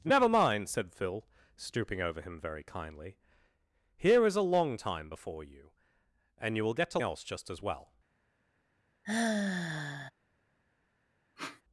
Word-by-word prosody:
"Never 270 -2 +7
mind!" 105 - +4
said 90 - -3
Phil, - - -6 0.3
stooping 95 -2 -5
over 85 -2 -3
him 85 -3 -13
very 80 -1 -8
kindly. 80 +5 -12 0.8
"Here 235 -1 +7
is 210 -2 +3
a 210 - +4
long 175 - +3
time 80 -7 -6
before 80 0 -11
you; 70 +1 -22 0.6
and 110 0 -3
you 110 - 0
will 110 +1 0
get 170 0 0
to - - 0
else - - -3
just - - -9
as - - -10
well. - - -7
100 Hz, 130 wpm, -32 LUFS, -, 0.8 s, Never